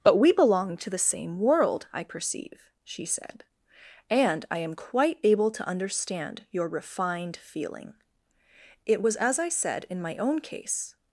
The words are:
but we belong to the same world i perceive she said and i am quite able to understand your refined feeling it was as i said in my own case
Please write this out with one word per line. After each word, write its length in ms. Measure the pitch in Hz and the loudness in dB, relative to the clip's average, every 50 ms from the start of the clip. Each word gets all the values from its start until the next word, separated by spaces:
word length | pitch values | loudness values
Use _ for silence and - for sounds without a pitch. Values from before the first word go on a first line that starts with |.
| _ | _
but 140 | 208 170 | 6 8
we 140 | 196 247 339 | 8 6 6
belong 460 | 415 - 330 233 196 180 196 190 170 | 8 6 6 6 6 2 0 -2 -6
to 120 | 170 - 202 | -8 -8 -8
the 80 | 185 | -4
same 420 | 180 - - - - - 170 170 180 | 0 0 0 0 -2 -6 -6 -4 0
world 480 | 208 247 302 330 254 - - - - - - | 2 4 4 4 4 2 0 -4 -6 -8 -10
i 100 | - 170 | -10 -10
perceive 680 | - - - - - - - - - - - - _ _ _ _ | -8 -10 -6 -6 -6 -6 -6 -10 -12 -16 -20 -20 _ _ _ _
she 220 | - - - - | -14 -12 -10 -6
said 380 | - - - - - - - - _ _ _ _ _ _ - - - - - _ _ | -4 -6 -6 -6 -14 -16 -18 -20 _ _ _ _ _ _ -20 -20 -20 -20 -20 _ _
and 360 | 214 262 269 190 156 165 - _ | 2 4 4 4 2 -2 -4 _
i 80 | - 170 | -4 -4
am 140 | 165 160 160 | -4 -6 -6
quite 460 | - - - - 254 277 330 - - - | -10 -12 -2 2 2 2 2 2 2 4
able 280 | 214 214 208 214 220 | 4 6 6 4 0
to 160 | 220 - - | 0 -2 -6
understand 800 | - 185 180 190 196 - - - - 190 175 147 - - - - _ | -4 -4 -4 -4 -4 -4 -6 -4 -4 -6 -6 -6 -8 -10 -12 -16 _
your 160 | - 180 170 | -4 -4 -2
refined 720 | 165 156 151 - - - - 185 180 175 175 175 175 170 | -2 -4 -6 -6 -6 -4 -2 -2 -2 -2 -4 -6 -8 -10
feeling 560 | - - - - 156 - - - - - - - _ _ _ _ _ _ _ _ _ _ _ _ - - - - _ _ | -12 -16 -10 -8 -6 -6 -6 -8 -12 -14 -16 -20 _ _ _ _ _ _ _ _ _ _ _ _ -20 -20 -20 -20 _ _
it 180 | - 220 202 | 0 0 2
was 160 | 196 226 208 | 2 0 0
as 220 | - 220 247 262 311 | 2 0 0 0 0
i 100 | 339 349 | -2 -2
said 360 | - - - 165 107 - - _ | -2 -2 -2 -2 -4 -4 -6 _
in 120 | 180 180 | -8 -6
my 140 | 175 165 160 | -6 -6 -4
own 220 | - 208 262 302 311 | -2 -2 0 0 -2
case 560 | - - - - - - - - - - - _ _ _ | -4 -8 -12 -12 -8 -6 -6 -6 -6 -10 -14 _ _ _